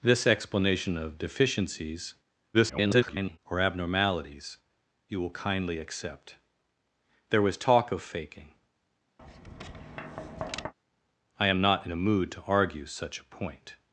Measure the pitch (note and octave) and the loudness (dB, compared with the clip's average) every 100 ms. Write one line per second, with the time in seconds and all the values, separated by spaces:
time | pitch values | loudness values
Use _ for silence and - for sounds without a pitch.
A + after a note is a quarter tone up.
0 | A#2+ A#2+ B2 A2 - G2+ G2 F#2 - E2 | 6 4 6 4 2 2 2 2 0 -4
1 | D#2+ D#2 E2 - C3 - F#2+ - D#2 E2 | -4 -6 -8 2 2 2 -4 -4 -8 -8
2 | - - _ _ _ A2+ A2 - G#2 B2 | -12 -16 _ _ _ 2 4 2 4 4
3 | A#2+ G2 F#2+ E2 - F2 F#2 F2+ F2 F#2 | 2 -4 -6 -8 -4 0 2 0 -2 2
4 | G2+ F2 D2 D2 - - _ _ _ _ | 2 0 -6 -14 -16 -18 _ _ _ _
5 | _ G2 F2 - G#2 F#2+ F2+ E2 D#2 - | _ -6 -6 -4 -4 -2 -2 -6 -8 -10
6 | E2 C#2+ - - _ _ _ _ _ _ | -10 -12 -20 -20 _ _ _ _ _ _
7 | _ _ _ A2 G2+ F#2 - A#2+ A2+ F#2 | _ _ _ 4 4 2 4 4 4 -6
8 | - F2+ - - D2 _ _ _ _ _ | -6 -10 -10 -16 -20 _ _ _ _ _
9 | _ _ - - - - - - - - | _ _ -20 -20 -18 -16 -16 -16 -16 -16
10 | - - - - - - - _ _ _ | -14 -14 -14 -10 -8 -8 -10 _ _ _
11 | _ _ _ _ G2+ F#2+ G2+ F#2+ F2 E2+ | _ _ _ _ 2 4 4 2 0 -2
12 | G2 G2+ F2 - - G2 F#2 D#2 C#2+ - | 2 2 0 -6 0 2 2 -2 -12 -10
13 | E2+ - - - F#2 C#2 - - _ | -10 -10 -16 -10 -10 -10 -20 -20 _